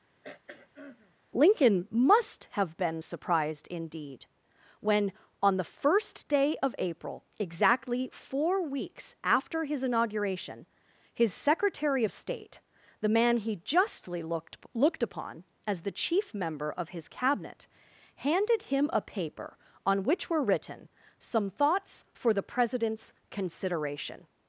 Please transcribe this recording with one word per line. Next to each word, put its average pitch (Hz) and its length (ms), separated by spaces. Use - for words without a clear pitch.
Lincoln 240 540
must 320 640
have 175 240
been 165 260
surprised 160 680
indeed, 156 580
when, 208 320
on 196 140
the 185 80
first - 640
day 285 340
of 254 160
April, 160 460
exactly 208 720
four 339 500
weeks 277 640
after 269 400
his 269 180
inauguration, 208 840
his 226 180
Secretary 294 720
of 208 80
State, - 520
the 214 80
man 233 280
he 214 200
justly 180 680
looked 165 340
looked 254 300
upon 151 400
as 180 140
the 185 100
chief - 420
member 156 400
of - 160
his 170 180
cabinet, 240 600
handed 392 480
him 285 280
a 220 80
paper - 560
on 196 160
which 285 300
were 311 120
written 160 460
"Some 202 320
Thoughts - 600
for 226 220
the 190 80
President's 220 720
Consideration." 165 960